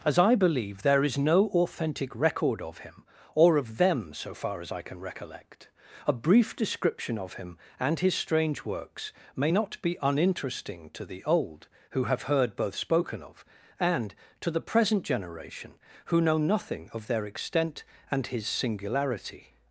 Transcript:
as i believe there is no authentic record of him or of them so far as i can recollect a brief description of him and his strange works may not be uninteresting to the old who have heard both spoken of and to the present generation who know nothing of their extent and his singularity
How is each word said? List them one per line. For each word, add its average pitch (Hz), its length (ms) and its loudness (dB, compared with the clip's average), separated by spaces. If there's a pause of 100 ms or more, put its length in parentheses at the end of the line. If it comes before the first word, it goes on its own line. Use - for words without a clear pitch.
as 143 140 2
i 190 160 6
believe 143 480 2
there 139 220 4
is 143 120 0
no 156 340 4
authentic 160 640 -2
record 131 440 0
of 90 200 -8
him - 240 -16 (320)
or 160 220 8
of 113 200 -2
them 131 380 2
so - 180 -10
far 98 260 -4
as 87 120 -8
i 90 100 -4
can 92 180 -12
recollect 87 720 -12 (380)
a 147 60 2
brief 160 420 4
description - 640 -2
of 95 160 -8
him 90 240 -10 (200)
and 143 200 0
his 180 160 2
strange 156 500 -2
works - 480 -8 (220)
may 147 160 0
not 196 320 0
be 175 180 -2
uninteresting 139 920 0
to - 140 -10
the 92 200 -10
old 123 420 0 (240)
who 127 140 -2
have 107 260 -2
heard 131 240 2
both 104 220 -4
spoken 151 480 -2
of - 200 -20 (360)
and 156 340 0 (280)
to 165 100 -2
the 156 100 -2
present 214 400 2
generation 82 800 -6 (260)
who 170 160 2
know 160 160 4
nothing 151 560 -2
of 110 140 -8
their 110 180 0
extent 160 580 -4 (280)
and 135 160 -2
his 110 200 -4
singularity 113 1080 -4 (160)